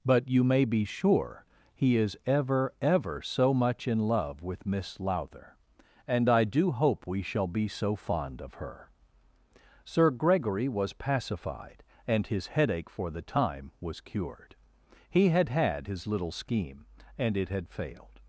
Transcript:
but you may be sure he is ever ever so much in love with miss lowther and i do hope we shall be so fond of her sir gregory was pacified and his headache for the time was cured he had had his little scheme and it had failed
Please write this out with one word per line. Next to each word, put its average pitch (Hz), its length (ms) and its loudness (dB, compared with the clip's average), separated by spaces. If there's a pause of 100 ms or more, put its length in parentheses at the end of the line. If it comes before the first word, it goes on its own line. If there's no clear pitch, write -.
but 127 220 4
you 127 160 4
may 131 220 4
be 110 180 2
sure 104 600 0 (280)
he 127 220 2
is 110 300 2
ever 131 560 0
ever 139 400 0
so 131 320 2
much 123 340 0
in 113 120 2
love 95 440 0
with 90 220 -8
miss 98 340 -2
lowther 92 580 -6 (500)
and 120 220 2
i 117 160 6
do 147 260 2
hope 127 340 0
we 95 160 -2
shall 98 260 -2
be 104 200 -2
so 104 300 -2
fond 69 440 -4
of 69 140 -12
her - 360 -12 (920)
sir 165 260 4
gregory 131 600 0
was 101 240 -2
pacified 95 920 -6 (240)
and 110 200 0
his 98 200 -4
headache 107 420 0
for 87 220 -6
the 80 100 -8
time 71 600 -4
was 82 180 -8
cured - 560 -8 (540)
he 185 220 4
had 165 180 2
had 95 400 -2
his 95 200 -8
little 92 240 -2
scheme 80 580 -6 (300)
and 113 200 0
it 95 100 0
had 92 220 -4
failed - 500 -10 (100)